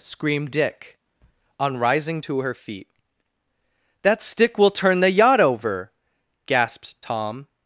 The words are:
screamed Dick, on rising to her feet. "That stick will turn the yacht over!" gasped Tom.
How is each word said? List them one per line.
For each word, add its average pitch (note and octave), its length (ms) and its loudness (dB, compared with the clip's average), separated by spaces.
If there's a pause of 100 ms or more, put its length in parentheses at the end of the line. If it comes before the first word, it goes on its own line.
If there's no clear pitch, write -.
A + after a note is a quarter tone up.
screamed D3 500 -6
Dick, - 480 -6 (600)
on C3+ 180 -4
rising D3 440 -2
to C3+ 180 -6
her C3 140 -6
feet. - 340 -14 (1120)
"That G#3+ 200 0
stick - 360 0
will G3+ 140 6
turn F#3 280 0
the F#3+ 120 4
yacht A3+ 280 4
over!" A2 520 0 (540)
gasped - 560 -2
Tom. A2+ 480 -8 (160)